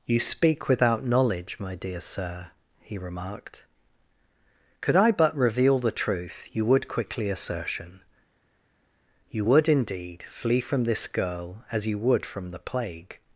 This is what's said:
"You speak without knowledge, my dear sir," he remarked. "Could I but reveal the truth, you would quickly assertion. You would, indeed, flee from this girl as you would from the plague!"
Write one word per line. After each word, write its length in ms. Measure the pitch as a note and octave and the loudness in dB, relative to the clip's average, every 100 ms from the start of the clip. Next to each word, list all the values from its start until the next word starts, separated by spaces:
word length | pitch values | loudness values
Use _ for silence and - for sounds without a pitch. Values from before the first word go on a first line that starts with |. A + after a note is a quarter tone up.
| - | 0
"You 120 | A#2 | 0
speak 480 | - - E3 D#3 - | 0 4 2 2 0
without 380 | B2+ A#2+ A#2 | 4 4 2
knowledge, 540 | C3 B2 B2+ F2+ F2+ - | 2 2 2 0 -6 -10
my 160 | F#2+ | -8
dear 260 | F#2 F#2+ F2 | -6 -6 -4
sir," 480 | - - F2+ F2 F2 _ _ _ | -4 -4 -6 -8 -12 _ _ _
he 180 | - G2+ | -10 -8
remarked. 680 | F2+ F2 F2+ G#2 - - _ _ _ _ _ _ _ _ _ _ _ _ | -6 -6 -8 -10 -14 -20 _ _ _ _ _ _ _ _ _ _ _ _
"Could 140 | - | 2
I 160 | D#3+ A3+ | 4 4
but 240 | G#3+ D#3+ | 4 2
reveal 420 | D3+ B2 A2+ C3 C3+ | 4 2 4 4 4
the 140 | A#2+ | 0
truth, 580 | - - F#2 F2+ - - | -2 -2 -2 -6 -14 -8
you 140 | A2 | -2
would 220 | A2 C3 - | 2 2 2
quickly 420 | - G#2 - G#2 | -6 -6 -4 -2
assertion. 720 | F#2+ - E2+ E2 - F2 F#2 _ _ _ _ _ _ _ _ _ _ _ _ _ | 0 -2 -2 -6 -8 -12 -18 _ _ _ _ _ _ _ _ _ _ _ _ _
You 160 | A2 | -2
would, 240 | G#2 C#3+ D3+ | 4 4 6
indeed, 560 | D3 A#2 F#2 F2+ F2 | 2 0 -6 -8 -12
flee 360 | - - A#2 B2 | -16 -6 0 0
from 240 | - C3+ | 0 -2
this 220 | A#2 G#2+ - | 0 0 0
girl 580 | - F#2 F2 F2 G2+ - | -2 -4 -4 -8 -12 -6
as 160 | A2 G#2 | -2 -2
you 140 | G#2 | 0
would 260 | A#2 A#2+ - | 2 2 0
from 240 | G2+ F2+ | -10 -10
the 80 | F2 | -10
plague!" 600 | - B2+ A2 E2 F2+ - _ | -6 -6 -6 -10 -16 -20 _